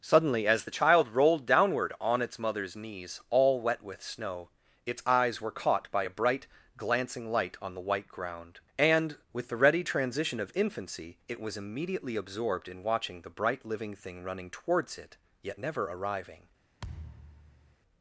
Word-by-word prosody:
Suddenly, 135 -10 +4
as 110 -1 +4
the - - -10
child 165 -8 +6
rolled 140 +4 +4
downward 195 - +4
on 120 +2 +1
its 120 0 -4
mother's 105 -4 -3
knees, 100 -5 -10
all 130 +1 +5
wet 120 0 -1
with 95 -2 -12
snow, 90 -2 -8 0.4
its 120 - -5
eyes 125 -2 +3
were 110 0 -5
caught - - 0
by 100 -1 0
a 95 - -4
bright 125 +8 0 0.3
glancing 120 -2 -2
light 115 -6 0
on 95 -2 -8
the 95 - -9
white 100 +1 -2
ground, 85 -1 -10 0.2
and, 160 +1 +5 0.2
with 125 +1 -6
the 120 - -4
ready 145 +8 +6
transition 145 +1 -1
of - - -6
infancy, 100 - -4
it 120 -1 -7
was 110 -1 -6
immediately 125 - -5
absorbed 105 +3 -4
in 90 0 -13
watching 110 -6 -2
the - - -14
bright - - -1
living 110 -1 -6
thing 95 -3 -14
running 95 -1 -8
towards - - -1
it, - - -17 0.3
yet - - -9
never - - -4
arriving. 95 0 -6
110 Hz, 165 wpm, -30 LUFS, 95-130 Hz, 0.4 s, child